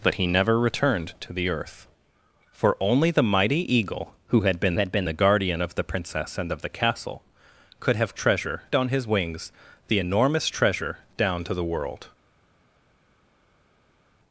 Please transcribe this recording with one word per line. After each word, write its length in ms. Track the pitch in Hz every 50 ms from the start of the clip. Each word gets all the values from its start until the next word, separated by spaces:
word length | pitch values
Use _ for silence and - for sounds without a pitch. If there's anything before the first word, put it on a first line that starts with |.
| -
But 120 | 92 -
he 120 | - 92
never 320 | 87 87 92 95 110 113 117
returned 540 | 120 117 - - 143 143 117 87 82 82 - _
to 120 | - - 90
the 160 | 90 90 90
earth, 380 | 85 73 - - - - - _ _ _ _ _ _ _ _ _ _ _ _ _
for 240 | _ - - 104 - -
only 320 | - 101 117 139 160 170
the 120 | 160 - 127
mighty 480 | 107 101 95 98 113 139 165 180 - 123
eagle, 420 | 120 104 85 92 92 - - - _ _
who 140 | - - 110
had 180 | 95 98 90 90
been 160 | - 92 85
had 160 | 110 101 92
been 140 | - 104 92
the 80 | 80 80
guardian 480 | - 101 98 104 104 98 92 85 82
of 140 | 87 85 -
the 80 | - 87
Princess 540 | - - 92 82 - - 78 78 - -
and 140 | - 90 82
of 100 | 82 76
the 80 | - 80
castle, 540 | - - 117 117 110 - - - 101 - _ _ _ _ _ - _ _ - _ _ _
could 180 | - - 113
have 200 | 107 117 -
treasure 500 | - - - 123 101 90 - 76 78 - - _ -
on 140 | 131 127 127
his 180 | 131 135 123
wings 440 | 110 107 98 87 85 80 82 - - _ - - - - _ _ -
the 100 | 110 101
enormous 500 | 87 87 95 104 123 139 156 156 - -
treasure 500 | - - 131 104 92 - 80 73 82 - - _ _
down 260 | - 113 - 90 87 85
to 100 | - 92
the 100 | 87 87
world. 440 | 85 82 78 71 67 - - - - _ _ _ _ _ _ _ _ _ _ _ _ _ _ _ _ _ _ _ _ _ _ _ _ _ _ _ _ _ _ _ _ _ _ _ _ _ _ _ _ _ _ _ _